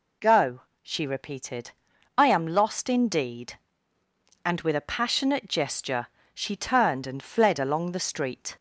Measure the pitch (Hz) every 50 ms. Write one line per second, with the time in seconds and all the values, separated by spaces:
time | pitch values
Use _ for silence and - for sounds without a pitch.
0 | _ _ _ _ - 214 226 208 156 127 123 127 _ _ _ _ _ - - -
1 | 156 135 135 131 - - 139 131 - - 127 120 117 - _ _ _ _ _ _
2 | _ _ _ - 285 269 208 165 165 160 165 196 214 220 - - - - 247 247
3 | 240 220 170 160 135 120 120 120 120 - - _ _ _ _ _ _ _ _ _
4 | _ _ _ _ _ _ _ _ _ 175 175 165 - 160 151 147 - - - -
5 | 240 240 - - 277 269 285 277 - 185 - 165 143 127 - - - 135 131 120
6 | 117 _ _ _ _ _ _ - - - 202 - - - 262 254 226 175 135 131
7 | 131 - 127 135 - - - 226 226 208 170 147 135 135 147 160 175 180 175 180
8 | - - - - 147 127 123 _ _ - - _